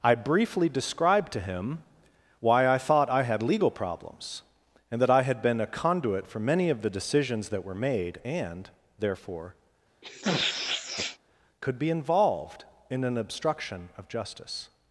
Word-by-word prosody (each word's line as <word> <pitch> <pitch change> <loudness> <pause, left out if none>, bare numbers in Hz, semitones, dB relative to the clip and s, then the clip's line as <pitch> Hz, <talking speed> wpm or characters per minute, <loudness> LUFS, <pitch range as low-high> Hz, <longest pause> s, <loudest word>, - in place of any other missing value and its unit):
"I 120 0 +7
briefly 170 - +2
described 170 +8 +2
to - - -3
him 100 - -6 0.6
why 120 +3 +6
I 130 0 +6
thought 145 +2 +4
I 130 +1 +3
had 110 -3 -1
legal - - +3
problems, - - -8 0.5
and 115 - -4
that 130 - +5
I 130 +1 +8
had 130 -4 -1
been 120 -1 +2
a 110 - -1
conduit 110 - 0
for 105 +4 -10
many 160 +10 +2
of 135 -8 0
the 110 - 0
decisions 110 +2 -1
that 100 -4 -5
were 95 -1 -9
made 90 -7 -2
and, 90 +3 -6 0.3
therefore, 95 -4 -5 2.1
could 130 -2 -3
be 155 +2 0
involved 165 +5 +1 0.2
in 130 -1 -3
an 125 -1 -1
obstruction 105 - -4
of - - -17
justice." - - -8
125 Hz, 150 wpm, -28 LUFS, 105-150 Hz, 2.1 s, I